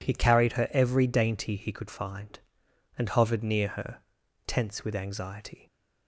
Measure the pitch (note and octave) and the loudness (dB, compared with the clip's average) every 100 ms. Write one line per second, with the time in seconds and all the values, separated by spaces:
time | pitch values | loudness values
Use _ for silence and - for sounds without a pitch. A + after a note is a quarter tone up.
0 | - B2 - A#2+ A#2+ - A#2 C#3 B2 C3 | -2 2 6 6 4 0 0 2 2 4
1 | B2+ A#2+ A2+ G#2+ - G2+ - - G2+ - | 2 2 0 -2 -4 -6 -6 -8 -12 -8
2 | G2 G2 G#2 - _ _ _ _ _ - | -8 -8 -12 -18 _ _ _ _ _ -4
3 | A#2 B2 A2+ A2+ A2 G#2+ G2+ - - - | 0 4 4 2 0 0 0 -2 -8 -10
4 | _ _ _ _ - - G#2+ - G#2+ G#2 | _ _ _ _ -4 -2 -2 -6 -6 -4
5 | G2 G2 F#2 G#2 - - - _ _ _ | -6 -6 -8 -10 -14 -18 -20 _ _ _